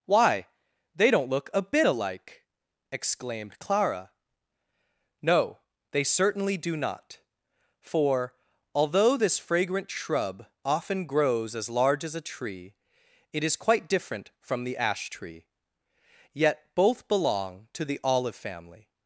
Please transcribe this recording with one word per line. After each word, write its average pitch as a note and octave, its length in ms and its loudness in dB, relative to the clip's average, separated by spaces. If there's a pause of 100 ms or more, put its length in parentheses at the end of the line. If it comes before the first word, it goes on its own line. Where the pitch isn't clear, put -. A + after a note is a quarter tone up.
"Why, F3+ 420 4 (480)
they G#3 160 6
don't C#3+ 180 2
look C3+ 240 -2
a G3 80 2
bit C#4+ 260 2
alike," G#2 600 -2 (460)
exclaimed A2+ 680 -8
Clara. D3 520 -2 (1080)
"No, D3+ 380 2 (320)
they C#3+ 120 0
certainly G3 540 0
do E3 200 -4
not; A#2 420 -8 (640)
for, C3+ 540 0 (400)
although F#3 420 4
this A3 220 0
fragrant F3+ 520 -2
shrub A2 560 -4 (180)
often E3+ 440 -2
grows B2 480 0
as G#2+ 140 -6
large C3+ 360 2
as D#3 100 -10
a E3 60 -6
tree, G2 540 -10 (580)
it D3+ 100 -2
is D#3 140 -2
quite G3+ 320 2
different B2+ 420 -2 (100)
from B2 240 -6
the B2 120 -6
ash A2+ 340 -2
tree. E2+ 360 -14 (840)
Yet D3+ 420 0
both G#3 340 2
belong G#2 640 -2
to - 120 -6
the C#3+ 200 -4
olive B2+ 320 0
family." E2+ 520 -14 (180)